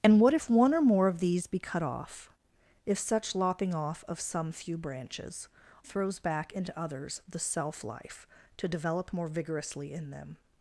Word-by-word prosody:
And 215 0 +11
what 250 +5 +9
if 320 -5 +1
one 240 +4 +8
or 330 - +4
more 200 -9 +7
of 180 -3 +1
these 175 -1 +1
be 185 - -2
cut - - -3
off, - - -7 0.5
if 205 -2 +1
such 220 0 0
lopping 185 -1 +1
off 155 +1 -4
of 170 -1 -6
some 165 -2 -3
few 170 0 -7
branches 135 -6 -9 0.4
throws 195 -1 -3
back 155 -3 -3
into 185 -4 -6
others 145 -3 -6
the 170 - -8
self 160 -2 -2
life - - -11 0.3
to 190 - -2
develop 175 +2 -3
more 170 -2 -2
vigorously 155 -3 -5
in 155 -3 -8
them? 75 - -14
175 Hz, 180 wpm, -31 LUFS, 160-195 Hz, 0.5 s, And